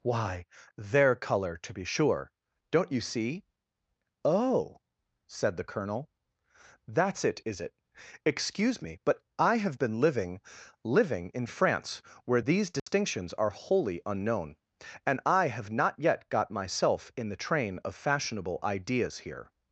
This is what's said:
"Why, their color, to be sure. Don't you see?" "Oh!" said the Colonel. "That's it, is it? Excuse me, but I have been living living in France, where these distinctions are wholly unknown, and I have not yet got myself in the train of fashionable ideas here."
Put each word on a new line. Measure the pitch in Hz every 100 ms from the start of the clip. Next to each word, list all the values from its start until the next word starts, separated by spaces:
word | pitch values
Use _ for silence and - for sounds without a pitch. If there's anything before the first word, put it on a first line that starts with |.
"Why, | 123 117 104 90 - - -
their | - 104 139 139
color, | 120 - 110 92 85
to | -
be | 95
sure. | 90 - 147 78 67 _ _ _ _
Don't | 156 185
you | 127
see?" | - 120 113 175 _ _ _ _ _ _ _ _
"Oh!" | 143 185 254 208 80 - _ _ _ _ _
said | - 110 87
the |
Colonel. | 87 - 101 107 156 _ _ _ _ _ - _ -
"That's | 110 190 -
it, | 123 -
is | 113 101
it? | 92 _ _ - - -
Excuse | 156 147 - - 226 240
me, | 82 80
but | - - _ -
I | 170 233
have | 202 131
been | 123 110
living | 151 123 90 92 - - - _
living | 107 151 196 98 87
in | 123 123
France, | - 185 95 - - - -
where | - 123
these | 117 185 196
distinctions | 139 - 202 208 110 87
are | - 107
wholly | - - 190 120 87 101
unknown, | 98 104 113 78 76 _ _ - -
and | - 135 -
I | 185 165
have | 113 101
not | 113 170 -
yet | 156 - _
got | 117 -
myself | 104 95 - 160 - - -
in | 110
the | 98
train | - 160 107 92
of | - -
fashionable | 147 143 - 107 90 85
ideas | 104 98 92 127 87 - -
here." | - - _ _